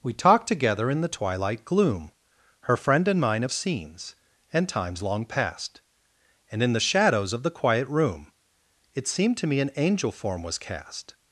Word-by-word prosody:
We 120 - -4
talked 205 - +6
together 120 - +1
in 145 +4 0
the 170 -1 -2
twilight 100 +3 -4
gloom, 150 - +1 0.5
Her 125 -1 +2
friend 145 +7 +3
and 195 -3 +3
mine 110 -5 +1
of 130 0 -2
scenes 90 - -5 0.4
and 175 +3 +1
times 90 - -4
long 105 +3 -3
past; - - -4 0.7
And 110 - -4
in 120 -1 +3
the 110 -1 +2
shadows 180 - +3
of 120 - -5
the 170 - -1
quiet 125 -3 +1
room, 140 - -1 0.6
It - - -6
seemed 225 +6 +1
to 170 - -2
me 140 -1 +1
an 140 0 -1
angel 180 +7 +1
form 90 -5 -6
was 85 0 -4
cast. - - -11
125 Hz, 180 wpm, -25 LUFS, 100-170 Hz, 0.7 s, talked